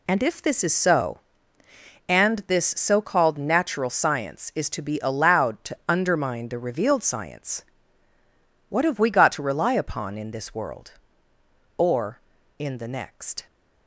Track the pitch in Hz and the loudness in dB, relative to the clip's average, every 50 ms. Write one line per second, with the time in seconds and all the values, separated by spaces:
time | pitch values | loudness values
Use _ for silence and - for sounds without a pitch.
0 | _ - 185 190 247 311 - - - 311 277 - - 165 - - - 190 170 131 | _ 0 0 0 0 -2 -2 -2 -2 -2 0 0 0 0 0 2 4 4 4 4
1 | 98 76 - - _ _ _ _ _ _ _ _ _ _ - - - - - _ | 2 -2 -6 -10 _ _ _ _ _ _ _ _ _ _ -20 -20 -20 -20 -20 _
2 | _ - 180 185 202 214 226 208 - - 185 175 160 - - - - - 208 208 | _ 0 4 4 4 4 2 -2 0 0 0 2 2 0 -2 -2 0 2 2 2
3 | 208 - - 185 165 160 151 147 143 147 165 175 180 - - 147 131 123 - - | 2 0 2 4 4 4 2 0 -2 2 2 2 2 0 -4 -4 -4 -4 -2 0
4 | - 160 147 131 107 82 - - - - _ 160 - - - - 147 151 151 - | 0 0 0 0 -4 -8 -10 -12 -14 -8 _ -6 -6 -4 -6 -6 -6 -4 -4 -2
5 | - 135 135 139 156 170 180 165 139 117 107 - _ - - _ _ - 170 180 | -2 -2 0 2 4 4 6 4 4 0 -2 -6 _ -14 -14 _ _ -2 0 0
6 | 185 180 175 156 143 131 120 117 117 117 123 120 120 123 117 147 202 277 294 254 | 2 0 0 0 0 -2 -4 -6 -6 -8 -8 -6 -6 -6 -4 0 2 2 2 2
7 | - - - 110 95 71 60 - - - - - _ _ _ _ _ _ _ _ | 0 -4 -4 -4 -8 -10 -14 -16 -12 -10 -10 -10 _ _ _ _ _ _ _ _
8 | _ _ _ _ _ _ _ _ _ _ _ _ _ _ 185 226 285 330 233 - | _ _ _ _ _ _ _ _ _ _ _ _ _ _ -4 0 0 0 2 2
9 | 214 233 196 202 170 160 - - 139 139 139 147 175 233 262 160 156 - - 127 | 2 4 6 6 6 6 4 0 -2 -2 0 0 0 0 0 0 -2 -4 -6 -6
10 | 107 98 101 107 107 110 110 110 - - - 113 104 80 60 - - - - _ | -6 -6 -6 -8 -8 -8 -8 -10 -10 -8 -8 -8 -8 -8 -10 -12 -16 -20 -20 _
11 | _ _ _ _ _ _ _ _ _ _ _ _ _ _ _ - 170 180 151 123 | _ _ _ _ _ _ _ _ _ _ _ _ _ _ _ 0 2 2 2 0
12 | 110 101 120 _ _ _ _ _ _ _ _ _ 147 143 131 117 117 117 131 127 | 0 -4 -8 _ _ _ _ _ _ _ _ _ -6 -6 -6 -6 -8 -8 -6 -8
13 | 104 - _ _ - - - - - _ _ _ _ _ _ _ _ | -8 -10 _ _ -10 -8 -8 -10 -12 _ _ _ _ _ _ _ _